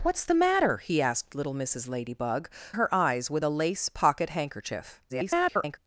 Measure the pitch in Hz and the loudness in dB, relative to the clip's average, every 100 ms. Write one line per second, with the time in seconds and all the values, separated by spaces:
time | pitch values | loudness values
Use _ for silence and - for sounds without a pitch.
0 | 330 370 - 339 359 381 269 110 - 160 | 0 -2 2 4 4 4 2 0 0 2
1 | 131 117 - 139 143 135 131 127 123 127 | 2 0 -6 -6 -4 -4 -4 -6 -6 -6
2 | 120 117 120 123 165 - - 214 226 190 | -6 -4 -2 -2 -4 -18 -10 -2 0 4
3 | 160 123 123 151 151 151 165 196 - - | 2 2 -2 0 0 2 0 -2 -6 4
4 | 156 143 165 - 143 - - 104 - - | 4 4 -2 -2 -4 -6 -8 -8 -10 -20
5 | _ 131 190 339 359 - 147 - | _ -6 0 2 2 0 -2 -8